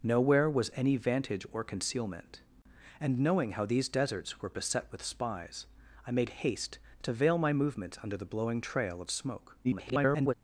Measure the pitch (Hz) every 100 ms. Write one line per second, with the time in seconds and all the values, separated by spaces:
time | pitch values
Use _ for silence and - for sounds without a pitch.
0 | 113 120 131 143 151 139 107 - 131 131
1 | 123 131 131 98 - 113 110 98 - 123
2 | 110 85 - - - - - - - -
3 | 143 123 147 185 113 98 104 123 127 131
4 | 139 98 - - 98 - - 123 - -
5 | - - 120 95 85 - - - - -
6 | - 123 120 - 147 98 - - - -
7 | - 117 151 170 156 143 147 110 87 -
8 | 110 98 98 107 113 117 - 135 101 87
9 | 87 - 135 113 - - 123 98 - 143
10 | 135 151 135 123